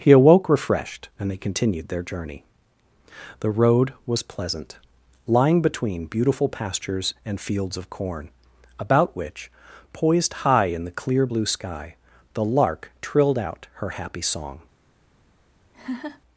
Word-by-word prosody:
He - - +4
awoke 155 +7 +10
refreshed, 145 -3 0
and 100 - -3
they 95 - -6
continued 100 -3 -2
their 90 -1 -4
journey. 85 -6 -10 1.0
The 110 - 0
road 120 +4 +4
was 120 -1 -1
pleasant, - - -7 0.5
lying 135 +9 +5
between 110 - -2
beautiful 135 - +1
pastures 95 -2 -4
and 100 -3 -6
fields 100 -4 -4
of 90 0 -11
corn, 90 -7 -8 0.5
about - - +3
which, - - -10 0.4
poised 165 +1 +1
high 125 -10 +4
in 85 0 -6
the 90 0 -12
clear 130 0 +1
blue 115 -3 -2
sky, 85 -7 -4 0.4
the 110 - -2
lark 130 +6 0
trilled 140 -2 +2
out 110 - -7
her - - -7
happy - - -9
song. 70 -2 -3
110 Hz, 130 wpm, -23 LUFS, 95-135 Hz, 1.0 s, awoke